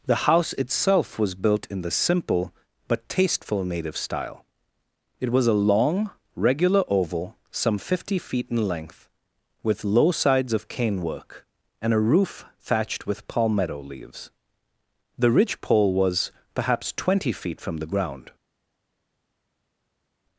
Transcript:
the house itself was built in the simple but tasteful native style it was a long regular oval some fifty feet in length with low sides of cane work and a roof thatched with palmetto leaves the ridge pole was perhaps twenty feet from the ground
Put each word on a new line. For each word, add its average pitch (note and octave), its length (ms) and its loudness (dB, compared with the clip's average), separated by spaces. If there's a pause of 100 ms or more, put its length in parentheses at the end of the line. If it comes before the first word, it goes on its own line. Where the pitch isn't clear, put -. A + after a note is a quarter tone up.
the - 220 2
house E3 260 2
itself - 640 -2
was G2 160 0
built G#2 340 0
in F#2+ 120 -6
the F2 100 -4
simple F#2 600 0 (340)
but - 200 -2
tasteful - 560 -2
native E2+ 320 -4
style C2 500 -8 (720)
it A#2+ 120 -4
was B2 160 2
a G#2 200 4
long D3 440 2 (240)
regular D3 520 2
oval F2+ 500 -2 (140)
some G#2 280 -2
fifty - 400 -4
feet - 300 -4
in A2+ 200 0
length E2 400 -8 (540)
with A2 220 -2
low A#2 280 4
sides C3 400 0
of G#2+ 160 -4
cane G#2 340 -2
work D#2 420 -8 (360)
and A2+ 120 0
a A2 60 4
roof C#3 460 0 (160)
thatched - 460 -4
with G2+ 200 -4
palmetto G2+ 560 0
leaves C2 480 -14 (840)
the A#2+ 140 4
ridge F3 300 2
pole G#2 320 4
was F#2 380 0 (220)
perhaps A#2+ 400 -2
twenty F#3 400 -2
feet E2+ 280 -8
from E2 180 -6
the D#2 80 -6
ground D#2 440 -4 (2000)